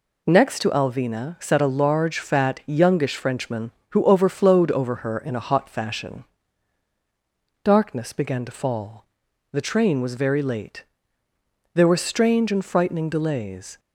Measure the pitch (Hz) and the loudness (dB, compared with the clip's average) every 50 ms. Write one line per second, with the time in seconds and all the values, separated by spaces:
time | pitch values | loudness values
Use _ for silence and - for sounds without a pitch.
0 | _ _ _ _ _ - 165 190 277 269 - - - - - 143 139 131 120 135 | _ _ _ _ _ 4 6 6 6 4 -2 -4 -2 0 0 0 0 0 -2 -4
1 | 127 120 113 110 120 151 175 _ - - 165 143 147 139 131 139 143 143 151 160 | -4 -4 -6 -6 -8 -10 -12 _ -4 -2 0 0 0 0 0 0 0 0 2 0
2 | 160 165 156 - - - 156 139 135 131 131 - _ - 151 147 170 180 185 175 | -2 -2 -4 -8 -6 -2 0 0 0 -2 -4 -8 _ -6 2 4 4 4 4 2
3 | 147 - - - - 135 127 117 - _ 120 113 113 117 _ _ _ _ - 208 | 0 -2 -4 -6 -4 -4 -4 -4 -6 _ -8 -8 -8 -10 _ _ _ _ -2 2
4 | - - 196 180 190 180 - - 202 190 185 180 175 156 - 127 131 120 120 - | 4 6 6 6 4 0 0 2 4 4 6 4 4 2 0 -2 -2 -4 -6 -6
5 | - 113 110 110 - 151 123 120 - - 139 135 - - - 120 110 113 120 - | -6 -6 -6 -6 -6 -6 -6 -6 -2 0 0 0 0 -4 -8 -6 -6 -6 -8 -8
6 | - - - - - _ _ _ _ _ _ _ _ _ _ _ _ _ _ _ | -10 -12 -14 -14 -18 _ _ _ _ _ _ _ _ _ _ _ _ _ _ _
7 | _ _ _ _ _ _ _ _ _ _ _ _ _ 214 202 214 208 - - 123 | _ _ _ _ _ _ _ _ _ _ _ _ _ 4 4 4 4 0 -6 -8
8 | 107 - - - 147 131 135 123 123 - - - - 135 120 110 101 104 113 113 | -8 -8 -6 -6 -4 -2 -2 -4 -6 -8 -10 -6 -4 -4 -2 -4 -6 -10 -16 -20
9 | _ _ _ _ _ _ _ _ _ _ - 143 - - - 214 233 202 151 131 | _ _ _ _ _ _ _ _ _ _ -6 -6 -6 -2 0 2 2 2 2 0
10 | 123 127 123 120 139 135 139 147 143 131 120 107 98 - - - - _ _ _ | -2 -4 -4 -2 -2 0 0 0 -2 -2 -4 -6 -8 -10 -16 -20 -20 _ _ _
11 | _ _ _ _ _ _ _ _ _ _ _ _ _ _ _ 165 175 170 180 170 | _ _ _ _ _ _ _ _ _ _ _ _ _ _ _ 4 4 4 4 2
12 | - - - - 226 226 233 233 226 208 208 196 185 - - 180 175 - - 165 | -2 -4 0 2 2 4 4 2 0 0 -2 -4 -4 0 0 0 0 0 -2 -4
13 | 160 156 160 156 156 156 147 123 107 98 95 92 92 - - _ _ _ | -4 -2 -2 -2 -2 -2 -2 -4 -6 -8 -10 -12 -14 -18 -20 _ _ _